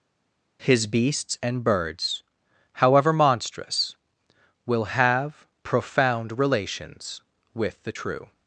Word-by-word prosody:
His 125 Hz, -4 st, +4 dB
beasts 120 Hz, +7 st, -1 dB
and 120 Hz, 0 st, -4 dB
birds, 85 Hz, -2 st, -1 dB, 0.5 s
however 140 Hz, +5 st, +5 dB
monstrous, 140 Hz, -7 st, +1 dB, 0.7 s
will 115 Hz, -2 st, 0 dB
have 125 Hz, +6 st, +1 dB, 0.2 s
profound 120 Hz, -3 st, 0 dB
relations 135 Hz, -9 st, -3 dB, 0.3 s
with -, -, -5 dB
the -, -, -8 dB
true. -, -, -9 dB
125 Hz, 90 wpm, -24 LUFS, 115-140 Hz, 0.7 s, however